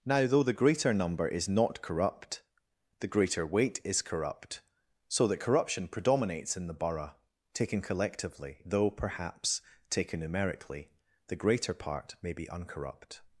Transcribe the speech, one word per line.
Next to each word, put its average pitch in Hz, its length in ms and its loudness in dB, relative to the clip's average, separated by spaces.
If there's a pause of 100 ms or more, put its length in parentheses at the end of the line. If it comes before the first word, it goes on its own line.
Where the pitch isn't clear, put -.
Now 135 220 4
though 135 160 6
the 123 200 2
greater 139 340 4
number 87 320 2
is 87 200 -2
not 101 360 2
corrupt, - 580 -2 (600)
the 95 120 -6
greater 92 320 2
weight 104 380 2
is 95 180 -2
corrupt, - 600 -6 (460)
so - 200 2
that 98 180 -2
corruption 117 420 0
predominates 107 720 0
in 92 80 -6
the 85 80 -6
borough, 78 400 -4 (400)
taken 104 300 -2
collectively, 90 840 -4
though, 101 240 2
perhaps, - 720 -4 (300)
taken 87 300 -2
numerically, 80 680 -4 (380)
the - 80 -6
greater 107 400 0
part - 480 -8
may 87 100 -6
be - 160 -8
uncorrupt. - 720 -10 (180)